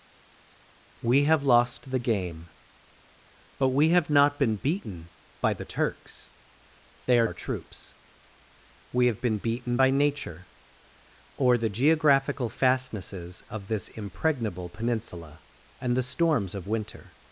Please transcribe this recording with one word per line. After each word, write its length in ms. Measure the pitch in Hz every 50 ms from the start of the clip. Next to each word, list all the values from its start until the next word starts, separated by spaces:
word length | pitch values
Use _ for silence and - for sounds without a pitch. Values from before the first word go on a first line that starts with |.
| _ _ _ - _ _ _ _ _ _ _ _ - _ _ _ _ _ _ -
We 240 | - 117 127 139 143
have 180 | 151 160 147 139
lost 480 | 139 123 120 120 120 - - - 131
the 80 | 131 127
game, 500 | 117 127 110 98 92 87 80 80 82 85 - _ _ _ _ _ _ _ _ _ _ _ _ _ _ _ _ _ _ _ _ _
but 100 | 135 135
we 200 | 127 139 156 160
have 200 | 175 175 156 -
not 300 | 147 143 143 147 - -
been 160 | 139 113 107
beaten 540 | 98 - 139 175 202 - 110 92 85 82 82 _ _ _ _ _ _
by 120 | - 113 104
the 120 | - 95
Turks. 680 | - - 143 156 - - - _ - - - - - _ _ - - - _ - - - - _ - _ - -
They 140 | - 123 120
are 80 | 117
our 100 | 110 -
troops. 640 | - - - 120 92 - - - - - - - _ _ - _ _ _ _ _ _ _ _ _ _ _ _ _ _ _ _
We 160 | - 123 123
have 120 | 123 110 -
been 180 | - 117 110
beaten 400 | 101 - 113 113 120 - 123 120
by 160 | 123 131 135
Nature, 580 | 135 139 147 147 143 - - 92 82 87 90 - _ _ _ _ _ _ _ _ _ - _ - - - - _ _
or 200 | - 139 127 123
the 120 | 117 113 110
geographical 800 | 98 107 131 151 160 151 - 151 139 135 - - 131 - 127 110
fastnesses 960 | - - 135 127 131 127 - - - 101 92 - - 92 85 87 90 - - -
of 180 | 120 107 98
this 200 | 98 110 101 -
impregnable 840 | - - 113 104 98 - - - 160 151 131 117 107 87 92 90 87
Peninsula 680 | - - 117 120 120 110 - - - 87 - 78 80 - - - _ _ _ - _ _
and 140 | 135 123 123
the 80 | 127 127
storms 500 | - - - 170 165 156 117 101 90 -
of 140 | 98 85
winter. 480 | 98 110 113 107 - - 82 85 95 - _ _ _